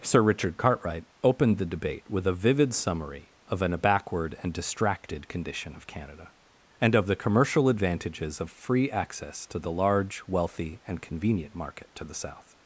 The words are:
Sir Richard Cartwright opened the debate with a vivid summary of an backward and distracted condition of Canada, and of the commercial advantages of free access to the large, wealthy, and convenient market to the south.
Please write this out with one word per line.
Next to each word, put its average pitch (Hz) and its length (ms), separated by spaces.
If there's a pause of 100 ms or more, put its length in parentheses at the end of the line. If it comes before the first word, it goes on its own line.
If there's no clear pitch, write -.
Sir 120 200
Richard 101 340
Cartwright 85 480 (180)
opened 123 360
the 95 60
debate 80 440
with 95 160
a 95 80
vivid 123 400
summary 73 640 (100)
of 92 160
an 87 160
backward 87 640
and 90 100
distracted 90 760
condition 80 480
of 80 100
Canada, 78 480 (460)
and 117 160
of 104 100
the 98 100
commercial 127 540
advantages 85 720
of 82 80
free 127 400
access 85 560
to - 140
the 85 120
large, 98 560
wealthy, 85 600
and - 160
convenient 85 500
market - 400
to - 100
the 76 120
south. - 500